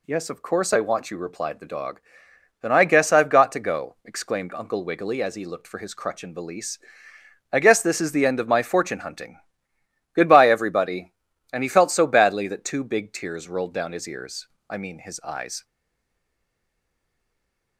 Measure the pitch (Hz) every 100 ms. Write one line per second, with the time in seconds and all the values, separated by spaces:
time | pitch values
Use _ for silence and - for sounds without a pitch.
0 | - 156 - 139 - 170 185 117 104 113
1 | - 90 87 - 78 73 - 73 67 71
2 | _ _ _ _ _ _ 113 139 185 156
3 | 156 156 143 135 135 127 98 78 64 _
4 | - - - 104 92 87 107 104 87 82
5 | 101 131 98 104 90 82 - - 107 -
6 | 104 - 92 85 85 90 - - - -
7 | - - _ _ _ 139 175 220 170 165
8 | 160 147 135 127 113 120 120 185 180 101
9 | 87 - - - _ _ _ _ _ _
10 | _ - 170 151 123 113 113 95 92 90
11 | 90 _ _ _ _ 127 131 190 175 -
12 | 156 120 104 104 98 98 - 139 123 110
13 | 104 - 90 82 87 92 92 92 85 85
14 | 85 67 65 - - _ _ 104 95 80
15 | 98 - - - 62 - _ _ _ _
16 | _ _ _ _ _ _ _ _ _ _
17 | _ _ _ _ _ _ _